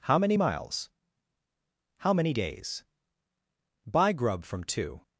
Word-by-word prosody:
How -, -, +6 dB
many 205 Hz, +1 st, +4 dB
miles? 195 Hz, -, -1 dB, 1.1 s
How 195 Hz, +1 st, +3 dB
many 165 Hz, -3 st, +2 dB
days? 110 Hz, -10 st, -4 dB, 1.0 s
Buy 200 Hz, +3 st, +5 dB
grub 115 Hz, -, -1 dB
from 95 Hz, 0 st, -8 dB
two. -, -, -4 dB
165 Hz, 115 wpm, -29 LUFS, -, 1.1 s, How